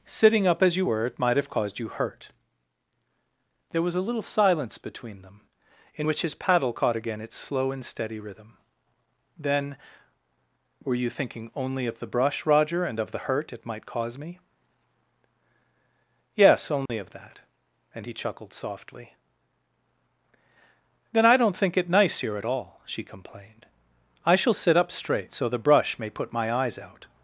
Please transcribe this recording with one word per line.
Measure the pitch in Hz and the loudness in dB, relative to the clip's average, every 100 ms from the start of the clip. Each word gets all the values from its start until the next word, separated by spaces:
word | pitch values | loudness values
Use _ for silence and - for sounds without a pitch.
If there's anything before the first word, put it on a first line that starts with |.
"Sitting | - - 220 220 190 | -4 4 4 6 2
up | 165 | 4
as | 185 170 | 2 2
you | |
were | 175 110 | 0 0
it | 120 - | -2 0
might | 123 127 | 2 2
have | 135 | 0
caused | 117 104 - | -2 -2 -6
you | 107 | -10
hurt." | - 117 - - _ _ _ _ _ _ _ _ _ _ _ _ _ _ | -4 -6 -6 -20 _ _ _ _ _ _ _ _ _ _ _ _ _ _
There | 165 | -2
was | 175 | -2
a | 175 | -2
little | 190 240 | -2 -4
silence | - - 202 165 120 - | -2 2 4 2 -2 -8
between | 117 - 113 98 | -10 -12 -14 -16
them, | 95 101 _ _ _ _ _ - | -20 -20 _ _ _ _ _ -4
in | |
which | 151 151 | -2 0
his | 160 | -4
paddle | - - 180 135 | -2 2 2 2
caught | - 131 113 | 0 0 0
again | 110 107 | -4 -6
its | 113 - | -8 -8
slow | - 135 135 | -4 -2 -2
and | 135 | -4
steady | 127 - 110 110 | -8 -6 -8 -8
rhythm. | 104 98 110 _ _ _ _ _ _ _ _ - | -10 -14 -20 _ _ _ _ _ _ _ _ -8
Then, | 143 143 143 139 - - _ _ _ _ _ _ _ _ | -2 0 -2 -12 -20 -20 _ _ _ _ _ _ _ _
"Were | - | -4
you | 123 123 | -2 -2
thinking | - 135 120 113 | -4 -8 -8 -10
only | - 131 131 123 | -6 -4 -2 -4
of | - | -6
the | 110 | -4
brush, | 120 139 - | 0 0 0
Roger | - 151 151 170 | 2 4 4 -2
and | 170 110 | -4 -4
of | 107 | -4
the | 104 | -6
hurt | - 131 - | -2 -2 -4
it | 123 | -12
might | 120 110 | -10 -10
cause | - 120 117 123 | -8 -6 -6 -8
me?" | 156 180 _ _ _ _ _ _ _ _ _ _ _ _ _ _ _ _ _ _ _ | -14 -14 _ _ _ _ _ _ _ _ _ _ _ _ _ _ _ _ _ _ _
"Yes, | - 196 131 - | 6 8 8 2
only | 143 135 113 | -2 -2 -6
of | 92 | -8
that," | - 101 - _ _ _ _ _ | -16 -20 -20 _ _ _ _ _
and | 117 | -14
he | 113 | -12
chuckled | 113 113 - 101 | -6 -6 -8 -10
softly. | - 113 101 - 120 120 _ _ _ _ _ _ _ _ _ _ _ _ _ _ _ _ _ _ _ _ | -8 -8 -10 -14 -20 -20 _ _ _ _ _ _ _ _ _ _ _ _ _ _ _ _ _ _ _ _
"Then | 226 | 4
I | 226 254 | 6 6
don't | 226 180 | 4 2
think | 185 180 | 2 2
it | 175 | 2
nice | 185 196 - | 4 4 0
here | 113 104 | -4 -4
at | |
all," | 107 131 92 _ | -4 -4 -6 _
she | - - | -12 -10
complained. | - 101 - 101 104 _ - _ _ _ _ _ | -10 -14 -16 -20 -20 _ -20 _ _ _ _ _
"I | - | 2
shall | 190 262 | 4 4
sit | 202 - 165 | 2 4 4
up | 175 | 2
straight | - - 120 92 | -4 -2 -4 -2
so | - 123 | -2 -2
the | 117 | 0
brush | 127 143 - - | 6 6 6 -6
may | 110 | -8
put | - 123 | -6 -6
my | 117 113 | -4 -2
eyes | 123 131 - | -2 -2 -6
out!" | 95 98 - _ | -14 -20 -20 _